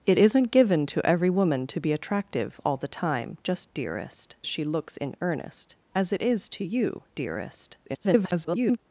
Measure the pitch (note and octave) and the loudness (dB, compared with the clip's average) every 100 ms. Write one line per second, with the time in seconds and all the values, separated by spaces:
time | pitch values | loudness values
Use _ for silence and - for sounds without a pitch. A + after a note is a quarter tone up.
0 | - F#3 G#3 C4 B3 B3+ A3+ E3 D3 E3 | 4 6 6 6 4 4 6 4 2 0
1 | - E3+ F3+ F3+ F#3 C3+ C3 E3+ D3+ D3+ | 2 4 4 4 2 2 -2 -2 -2 -2
2 | - G3+ G3 B2+ G#2 - D3+ C3+ C#3+ - | -2 -4 -2 -4 -4 -4 -4 -2 -4 -4
3 | E3+ C3 A#2 - - F3+ - - G2+ E2 | -2 -2 -4 -8 -4 -4 -6 -6 -4 -6
4 | - - - - - - D3+ D#3 - - | -8 -12 -16 -12 -10 -6 -4 -4 -6 -8
5 | C#3 - F3+ D#3 - - - - _ F#3+ | -8 -4 -2 -2 -6 -14 -18 -20 _ -2
6 | F#3+ G3 A#3+ A3+ - - E3 A#3+ G3 - | -2 0 0 0 -2 -6 -4 -2 -2 -4
7 | _ - A2+ E2+ F#2 - - - _ - | _ -8 -6 -6 -8 -12 -16 -16 _ -4
8 | G3+ A3 F#3 F3 D#3+ F#3+ B3 A#3+ _ | 4 4 4 -2 -2 0 0 0 _